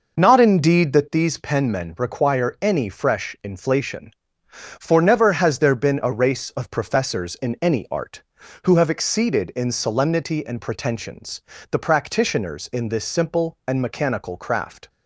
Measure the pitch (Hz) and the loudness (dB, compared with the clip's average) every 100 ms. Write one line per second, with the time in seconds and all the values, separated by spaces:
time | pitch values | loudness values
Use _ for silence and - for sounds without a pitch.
0 | _ - 190 254 226 190 151 175 160 147 | _ 2 6 8 6 6 4 4 4 2
1 | 147 160 165 - - 143 131 95 85 87 | 2 -2 -2 -4 -4 -2 0 -2 -6 -6
2 | 123 - 143 135 123 - 208 175 107 - | -8 0 0 0 -2 -2 -2 0 -2 -2
3 | 139 104 - - 101 95 - 135 127 - | -2 0 -4 -12 -12 -8 0 0 -2 -12
4 | - _ _ _ _ - - - - 165 | -16 _ _ _ _ -20 -20 -20 2 4
5 | 175 226 220 165 175 135 147 127 143 139 | 6 4 4 4 0 2 2 4 0 0
6 | 120 110 127 127 - - 117 - 107 135 | -2 2 0 0 -6 -10 -6 -6 -2 -2
7 | 135 101 87 - 123 117 175 131 - 73 | -2 -6 -6 -6 -6 -2 0 0 -2 -8
8 | - - _ _ - - - 170 156 - | -8 -16 _ _ -20 -4 2 4 4 0
9 | - - 233 127 87 - 123 - 123 113 | -4 -2 0 0 -2 -4 -4 -4 -2 0
10 | 147 165 - 156 131 120 - 110 131 117 | 0 0 -2 -6 -4 -8 -6 -4 -4 -6
11 | - - - - _ - - 147 - 156 | -10 -14 -16 -16 _ -20 -6 -4 2 0
12 | - - - 139 92 73 - 123 117 110 | 0 -2 0 -2 -4 -8 -8 -6 -4 -4
13 | - - 165 101 101 _ - 131 123 - | -2 -2 -2 -2 -4 _ -6 -4 -4 -2
14 | 143 107 - 87 - 113 - - - _ | -2 -2 -6 -12 -4 -4 -4 -14 -20 _